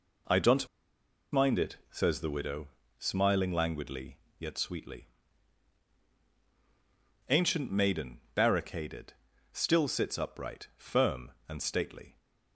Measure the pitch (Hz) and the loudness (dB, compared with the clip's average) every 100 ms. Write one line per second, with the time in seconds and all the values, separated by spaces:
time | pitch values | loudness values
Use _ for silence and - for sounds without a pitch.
0 | _ _ - 95 113 135 - _ _ _ | _ _ 2 4 6 4 0 _ _ _
1 | _ _ _ 139 135 101 78 - _ - | _ _ _ 2 4 2 0 -4 _ 0
2 | 90 73 80 73 71 71 71 _ _ _ | 0 2 -2 -2 -4 -6 -8 _ _ _
3 | - 95 98 98 92 87 82 78 69 67 | -4 2 2 4 2 0 0 -2 -6 -8
4 | 65 - _ _ 78 - - 87 - 64 | -10 -16 _ _ -8 -6 -6 -6 -8 -14
5 | - _ _ _ _ _ _ _ _ _ | -14 _ _ _ _ _ _ _ _ _
6 | _ _ _ _ _ _ _ _ _ _ | _ _ _ _ _ _ _ _ _ _
7 | _ _ - 147 175 160 131 98 101 85 | _ _ 0 2 2 -2 -2 2 2 2
8 | 65 60 _ - 117 92 - 87 76 62 | -4 -12 _ 0 2 2 -2 -8 -6 -10
9 | 53 - _ _ _ - - 165 143 - | -14 -20 _ _ _ -8 0 2 2 -2
10 | 101 - 76 - 58 - - _ - 123 | -2 -2 -6 -6 -10 -10 -18 _ -2 2
11 | 120 67 62 - - 76 - 92 85 - | 2 0 -10 -18 -10 -6 -2 -2 -4 -8
12 | - _ _ _ _ | -18 _ _ _ _